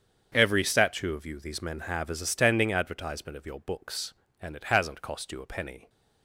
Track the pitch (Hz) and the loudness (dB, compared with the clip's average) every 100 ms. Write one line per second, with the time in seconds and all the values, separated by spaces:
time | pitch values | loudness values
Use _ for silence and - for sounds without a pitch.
0 | _ _ _ 117 113 101 90 - 104 - | _ _ _ 4 6 6 4 4 4 2
1 | 90 76 80 73 78 73 85 78 80 85 | -4 -4 -6 -8 -8 -6 -6 -6 -4 -4
2 | 80 80 85 - 117 113 110 92 87 - | -4 -4 -4 4 4 6 2 2 -2 -6
3 | 85 73 - 71 76 69 - 87 - - | -6 -8 -10 -10 -10 -10 -6 -6 -6 -8
4 | - _ _ _ 85 76 - 113 85 67 | -8 _ _ _ -12 -10 4 4 4 -6
5 | - 73 - 67 65 - 71 64 _ _ | -10 -10 -8 -10 -8 -8 -8 -12 _ _
6 | _ _ | _ _